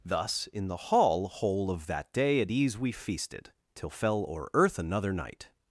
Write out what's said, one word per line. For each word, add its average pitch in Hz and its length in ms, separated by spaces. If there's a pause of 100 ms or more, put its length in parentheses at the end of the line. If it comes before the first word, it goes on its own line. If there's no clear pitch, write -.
Thus 87 440
in 98 200
the 90 100
hall 98 500
whole 98 420
of 85 180
that 76 240
day 139 300
at 92 80
ease 120 280
we 123 140
feasted, - 600 (240)
till 82 140
fell 107 380
o'er 76 260
earth 180 260
another 95 340
night. - 380 (200)